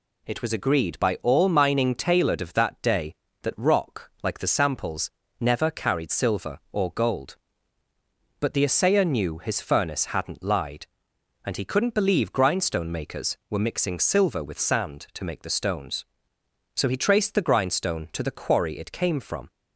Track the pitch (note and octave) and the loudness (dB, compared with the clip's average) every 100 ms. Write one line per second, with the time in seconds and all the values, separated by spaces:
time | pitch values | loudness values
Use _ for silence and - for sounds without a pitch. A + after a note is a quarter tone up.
0 | _ _ - G#2+ A2+ G#2+ C3 D3 F#2+ - | _ _ -10 -6 -4 -2 2 2 2 0
1 | F#2+ - A#2+ C#3 F#3+ D#3+ C#3+ C#3 B2+ B2 | 0 2 2 4 4 4 4 4 2 0
2 | - F3+ C3+ E2 E2+ - A2+ - A#2+ F#2+ | 2 2 4 0 0 0 0 0 0 0
3 | D#2 - _ _ A2 G#2 B2+ C3+ - - | -2 -10 _ _ -8 -2 2 2 0 -18
4 | - _ F#2+ - A2 - C#3+ C3 F2 D#2 | -20 _ -4 -2 -4 0 0 0 -6 -6
5 | - _ _ _ A#2 A#2+ D#3+ - - F2+ | -8 _ _ _ 0 2 0 -2 -2 -2
6 | E2 - B2 G#2 D#2+ C#2 _ G2+ F2+ - | -4 0 0 0 -4 -10 _ -4 -2 0
7 | A#2 F2 C2+ - _ _ _ _ _ _ | 0 -2 -8 -20 _ _ _ _ _ _
8 | _ _ _ _ C#3+ C#3 C#3 - F#3 G3+ | _ _ _ _ -2 2 2 4 4 4
9 | F3+ B2+ F2+ D#2+ - - - B2+ E2+ D2+ | 4 2 0 -2 -4 -6 2 2 2 -2
10 | - G2 - D2+ F#2+ G2+ D2+ D2 - _ | -2 -2 -4 -6 0 0 0 -10 -16 _
11 | _ _ _ _ - F#2+ G2 G3 A#3+ A3+ | _ _ _ _ -8 -6 0 0 2 0
12 | G3 F3+ G2 - C3+ F#3 - F#2+ E2 E2+ | 2 2 2 2 2 2 -2 -2 -2 -4
13 | D2+ D2+ - - _ G2+ A2 - - F2 | -6 -8 -8 -8 _ -2 0 -2 -4 -2
14 | - G3+ F#3 F#2+ D2 D2 - B2 F2+ C#2+ | 0 2 2 0 -6 -6 -2 0 -2 -10
15 | - - F2+ D2+ E2 - G#2 E2+ C2+ - | -14 -8 -6 -6 -6 -4 -2 -4 -6 -12
16 | - _ _ _ _ _ _ - B2+ B2+ | -12 _ _ _ _ _ _ -2 -2 0
17 | - G3+ - - - A#2 F#2+ - F#2 E2 | 2 2 2 -2 2 2 2 -2 -2 -4
18 | D#2 - C3 - - B2+ E2 - E2 - | -6 -4 -6 -6 0 2 2 -4 -10 -4
19 | F3+ D3+ - C#2+ - _ _ | -2 -2 -4 -10 -10 _ _